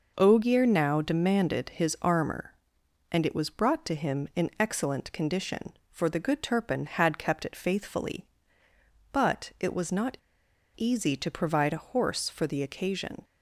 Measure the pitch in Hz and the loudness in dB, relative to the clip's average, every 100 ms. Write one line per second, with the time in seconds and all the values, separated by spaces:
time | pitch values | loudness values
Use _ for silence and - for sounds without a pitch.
0 | _ - 196 226 233 247 254 190 147 151 | _ 4 6 6 6 4 6 6 4 2
1 | 156 165 180 196 180 120 - - 165 - | 2 2 4 4 2 0 -6 -2 -2 0
2 | 180 170 147 - - _ _ _ _ _ | 2 2 0 -4 -10 _ _ _ _ _
3 | _ - 160 160 151 - 226 320 - 151 | _ 0 0 -2 -4 0 0 0 -4 -4
4 | 151 139 147 - 170 - 220 - 143 139 | -2 -2 -4 -2 -4 -2 -4 -2 -2 -4
5 | - - 151 185 - - - _ _ - | -6 -4 -2 -2 -4 -8 -10 _ _ -2
6 | 165 165 214 285 - 240 - 135 147 - | -2 0 -2 -4 0 -2 -2 -4 -4 2
7 | 165 151 - 156 - - 180 196 - - | 2 2 -4 -2 -4 -4 -2 -2 -4 -6
8 | - - - _ _ _ _ _ _ _ | -6 -10 -14 _ _ _ _ _ _ _
9 | _ 277 226 - - _ 185 180 170 185 | _ 0 0 0 -8 _ -4 -2 -2 -2
10 | 247 - _ _ _ _ _ - 226 247 | -4 -8 _ _ _ _ _ -6 -2 0
11 | 156 135 165 - 165 156 147 160 - 254 | 0 -2 -6 -4 0 2 2 -2 -4 -2
12 | 208 - - - 160 139 143 - 190 185 | 0 -2 -6 -4 -4 -2 -6 -4 -4 -4
13 | - - - _ | -8 -12 -18 _